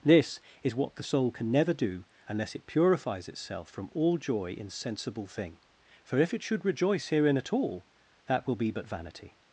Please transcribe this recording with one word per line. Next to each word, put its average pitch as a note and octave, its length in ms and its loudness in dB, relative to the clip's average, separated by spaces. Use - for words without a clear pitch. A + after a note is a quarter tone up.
This D3+ 360 6
is B2 100 0
what C3 220 -4
the - 80 -10
soul C3 280 2
can A2+ 200 -4
never D#3+ 220 4
do F#2+ 320 -2
unless G#2+ 280 -4
it - 120 -12
purifies D3+ 600 2
itself F#2 420 -10
from G2 240 -10
all E3 240 2
joy G2+ 360 -2
in G2+ 160 -10
sensible G#2+ 580 -8
thing, F2 300 -10
for B2+ 140 0
if E3 140 2
it A3+ 100 -6
should G3+ 220 -2
rejoice F#3 440 0
herein D3+ 280 4
at - 160 -2
all F#3+ 320 -2
that B2+ 200 0
will B2+ 80 0
be A2 160 0
but G#2 160 -8
vanity. - 520 -12